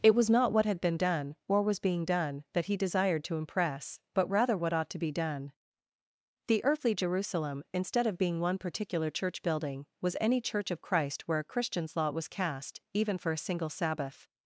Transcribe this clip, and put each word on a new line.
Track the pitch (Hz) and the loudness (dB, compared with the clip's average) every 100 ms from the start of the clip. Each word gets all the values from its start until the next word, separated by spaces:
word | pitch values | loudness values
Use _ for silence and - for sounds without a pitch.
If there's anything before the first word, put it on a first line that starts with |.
It | 220 | 8
was | 220 220 | 8 6
not | 233 254 | 4 6
what | 214 | 2
had | 214 180 | 2 0
been | 175 165 | 0 2
done, | 180 165 143 151 - | 0 0 -4 -10 0
or | 202 | 2
was | 208 202 | 2 0
being | 190 175 | 0 0
done, | 165 180 151 143 - | 0 0 0 -4 -4
that | 175 | -4
he | 165 | -2
desired | 202 190 190 196 160 | -2 0 2 2 0
to | - 160 | -2 -4
impress, | 156 - 170 139 - - _ | -2 -2 -2 -2 -12 -16 _
but | - - | 0 2
rather | 202 247 196 | 2 2 0
what | 165 | 0
ought | 160 156 | 0 -2
to | 156 | -2
be | 156 | -2
done. | 147 160 143 139 _ _ _ _ _ _ _ _ _ - | -2 -4 -4 -8 _ _ _ _ _ _ _ _ _ 0
The | 220 | 2
earthly | 269 302 240 | 4 2 2
Jerusalem, | 208 175 180 196 175 151 139 - | 2 0 0 0 -2 -2 -6 -4
instead | 180 185 240 240 | -4 0 0 0
of | 180 | 0
being | 180 165 | 0 2
one | 175 190 | 0 0
particular | 185 - 214 170 156 | -4 -6 -4 0 -2
church | - 185 - | -2 -4 -2
building, | 170 156 147 135 143 _ | -2 -2 -2 -6 -12 _
was | 180 175 | -4 0
any | 226 254 | 0 0
church | - 208 - | 0 -4 -4
of | 170 | -6
Christ | - 180 143 - - | 0 0 0 -6 -2
where | 156 | -2
a | - | -2
Christian's | 247 240 180 160 | -4 -2 -4 -4
lot | - 156 | -2 -2
was | 151 - | -2 -6
cast, | - 180 135 - - _ | -4 -4 -4 -10 -14 _
even | 208 214 180 | -2 0 -2
for | 165 | -2
a | 160 | -4
single | - 175 160 | -4 -4 -4
Sabbath. | - 160 156 139 - - _ | -2 -2 -2 -6 -8 -20 _